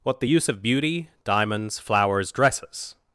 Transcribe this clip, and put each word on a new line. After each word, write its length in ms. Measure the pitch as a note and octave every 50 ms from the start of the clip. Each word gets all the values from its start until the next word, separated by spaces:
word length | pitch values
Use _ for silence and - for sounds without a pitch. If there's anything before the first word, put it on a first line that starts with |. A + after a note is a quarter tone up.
| _
What 160 | C#3 B2+ -
the 80 | B2+
use 240 | B2 D#3 E3 - -
of 140 | B2 G2
beauty, 480 | F#2+ A#2 B2+ C#3 D3 D#3 E3 E3+ D#3+ - _ _ _
diamonds, 560 | - G2+ G#2 G#2+ G#2+ G#2+ G#2 G#2+ G#2+ - -
flowers, 520 | - - G#2+ G#2 G2+ G2+ G2 G2 F#2+ -
dresses? 640 | - - C3+ C3+ - - - _ - - - - - _ _ _